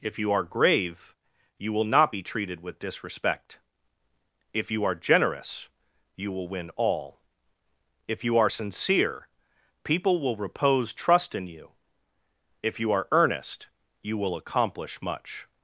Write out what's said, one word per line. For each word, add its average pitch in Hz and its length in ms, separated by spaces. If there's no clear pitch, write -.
If 107 160
you 104 140
are 98 100
grave, 107 720
you 104 120
will 107 140
not 139 260
be 98 140
treated 92 380
with 87 180
disrespect. - 800
If 110 180
you 107 160
are 92 100
generous, 95 760
you 98 160
will 92 160
win 87 300
all. 82 440
If 113 160
you 117 140
are 107 140
sincere, 104 800
people 180 360
will 123 160
repose 123 560
trust - 400
in 92 140
you. 80 240
If 110 200
you 110 100
are 98 220
earnest, 151 560
you 107 140
will 95 180
accomplish 90 680
much. - 460